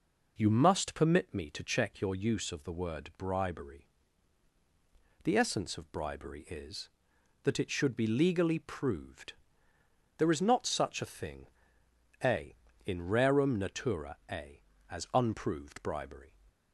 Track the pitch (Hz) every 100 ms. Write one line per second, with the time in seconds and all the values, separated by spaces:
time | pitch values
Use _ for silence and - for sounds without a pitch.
0 | _ _ _ - 107 110 165 190 - -
1 | 160 175 - 101 76 - - - 107 -
2 | 98 95 107 107 - 80 - 85 87 78
3 | 76 - 95 95 92 82 71 - _ _
4 | _ _ _ _ _ _ _ _ _ _
5 | _ _ - 208 240 110 85 - 80 87
6 | 76 71 73 73 - 78 73 - - _
7 | _ _ _ _ - - 139 - 143 113
8 | 110 117 180 175 170 160 - - 139 85
9 | 65 - - - _ _ _ _ _ _
10 | _ - 160 147 196 247 - - 139 -
11 | 117 - 82 69 67 _ _ _ _ _
12 | _ _ 131 98 71 - _ _ - 90
13 | 87 113 131 143 139 110 95 - 131 87
14 | 73 76 - 92 71 73 _ _ _ 87
15 | - 127 117 104 - 78 71 - - 76
16 | 67 69 - _ - _ _